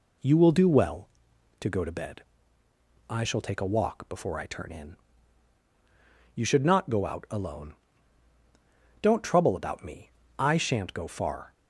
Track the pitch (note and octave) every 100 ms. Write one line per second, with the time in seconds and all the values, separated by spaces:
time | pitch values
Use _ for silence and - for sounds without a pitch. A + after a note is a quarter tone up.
0 | _ _ C3 D#3+ E3+ E3 F#3 C3+ E2+ -
1 | - _ _ _ _ _ A2 F#2+ E2 E2+
2 | D2 - - _ _ _ _ _ _ _
3 | - A2+ A2+ A2+ - G2+ F#2+ A2 G2 -
4 | - F#2 G2 D2+ D2+ - C2+ D#2 D2+ F2+
5 | _ _ _ _ _ _ _ _ _ _
6 | _ _ _ - A2+ C#3+ C#3+ F#3+ - G#2+
7 | F2 E2+ - G#2+ F#2 D2 D2+ - _ _
8 | _ _ _ _ _ _ _ _ _ _
9 | G#3 A3 - F3 D#3+ F2+ - - - -
10 | - _ _ - C#3 E3 - A2 F#2 -
11 | D#2+ - E2 C2+ - _